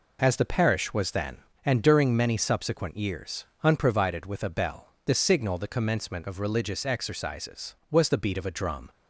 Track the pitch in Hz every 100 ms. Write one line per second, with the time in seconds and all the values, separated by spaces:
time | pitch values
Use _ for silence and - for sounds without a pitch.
0 | _ - 131 - - - 170 92 - 110
1 | 95 98 71 60 _ _ - 123 123 151
2 | 135 117 120 110 - 113 - - 90 -
3 | 104 82 - - - _ 156 156 131 107
4 | 95 85 92 101 101 85 85 - - _
5 | - 131 - 170 107 90 104 127 110 110
6 | - 90 95 92 104 110 107 92 139 123
7 | - - 76 73 - - - _ _ 156
8 | 160 113 101 92 92 - 90 69 55 _